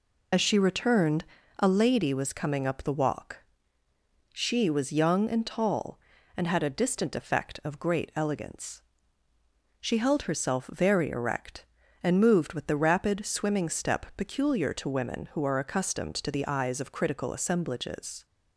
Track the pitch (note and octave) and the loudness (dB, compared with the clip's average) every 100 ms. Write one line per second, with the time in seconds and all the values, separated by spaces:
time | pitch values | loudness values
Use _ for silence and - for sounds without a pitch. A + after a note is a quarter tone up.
0 | _ _ _ F#3 - G#3 F#3+ F#3 A#3+ A#3 | _ _ _ 0 4 4 4 2 4 4
1 | D#3 D#3 - - _ - G3 F#3+ A#3 B3+ | 6 2 -2 -20 _ 0 4 6 4 4
2 | D#3 C3+ C#3 - D#3 C#3+ C3+ C3+ - D3 | 2 0 -4 -4 -2 0 -2 -2 -4 2
3 | C3+ - - - _ _ _ _ _ _ | 2 0 -10 -20 _ _ _ _ _ _
4 | _ _ _ - - A#3+ G3 D3 C#3 D3 | _ _ _ -6 -2 2 2 2 0 2
5 | D#3+ F#3 A3 A3+ A3 - A3 C#3+ - - | 4 4 2 0 -2 -2 0 0 -4 -12
6 | _ _ _ - E3+ F3+ D3 C3+ B3 - | _ _ _ -4 0 0 0 0 -2 0
7 | D#3 - - - - - D3+ C#3+ E3 E3 | -4 -4 -2 -2 -2 -10 -10 -4 -2 -2
8 | - - D#3 D3 - - - - _ _ | -2 -2 -2 -2 -8 -12 -14 -16 _ _
9 | _ _ _ _ _ _ _ _ - A#3 | _ _ _ _ _ _ _ _ -2 0
10 | B3+ C#4+ - D#3+ - B2+ - - F#3 G3 | 2 2 0 -4 -2 -2 -4 0 2 2
11 | D3+ A#2+ A#2+ - - - _ _ _ _ | 0 -2 -2 -4 -8 -20 _ _ _ _
12 | F3 F#3 A3+ G3+ D3+ E3 - D3 D#3 F3+ | 2 6 6 6 2 -6 -2 2 4 2
13 | G#3 G3+ - - G#3 G3+ E3 - - A#2 | 2 -2 -4 -4 -2 0 -2 -4 -2 -2
14 | - - G3 - C#4+ B3 C#3+ - D3 C3+ | -4 -10 -8 -2 0 0 -2 -4 -4 -2
15 | B2 - - - C#3 C3+ C#3 F#3+ - - | -4 -8 -8 -4 0 -2 -2 -4 -2 -4
16 | D#2 - - C#3 C#3 C#3 B2+ B2+ B2+ - | -4 -6 -4 -4 -2 -2 -2 -4 -8 -4
17 | D#3+ D3 B2 - - F3 D3+ B2 - - | -2 -2 -4 -4 -2 -2 -2 -6 -6 -10
18 | - - _ _ _ | -12 -14 _ _ _